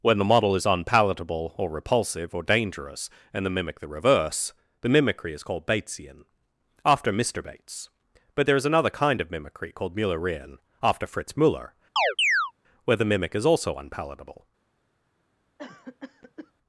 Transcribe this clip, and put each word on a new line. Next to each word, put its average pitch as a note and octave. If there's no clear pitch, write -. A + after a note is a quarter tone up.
When A2+
the G2+
model G#2
is F2+
unpalatable F2+
or F#2
repulsive E2+
or F2
dangerous, E2+
and G2
the F#2
mimic F2+
the -
reverse, D#2
the A#2+
mimicry B2+
is D2
called F2
"Batesian" -
(after C#3
Mister G2+
Bates), -
but C#3+
there C#3+
is C3+
another D3
kind C#3+
of E2
mimicry E2
called F#2
Müllerian E2
(after G#2+
Fritz -
Müller) A2+
where A#2
the A2
mimic G#2
is G#2+
also D3
unpalatable. C#2